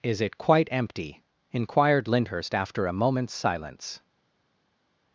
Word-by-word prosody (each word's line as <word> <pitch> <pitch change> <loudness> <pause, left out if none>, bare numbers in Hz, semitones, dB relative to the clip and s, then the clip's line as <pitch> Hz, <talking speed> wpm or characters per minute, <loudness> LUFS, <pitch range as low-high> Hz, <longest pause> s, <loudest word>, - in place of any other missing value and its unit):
"Is 115 -3 -2
it 110 -3 -3
quite 160 -1 +5
empty?" 110 - -5 0.3
inquired 140 +4 +2
Lyndhurst 110 -8 -1
after 95 0 -2
a 90 - -3
moment's 125 +5 0
silence. 75 - -5
115 Hz, 115 wpm, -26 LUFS, 95-130 Hz, 0.3 s, quite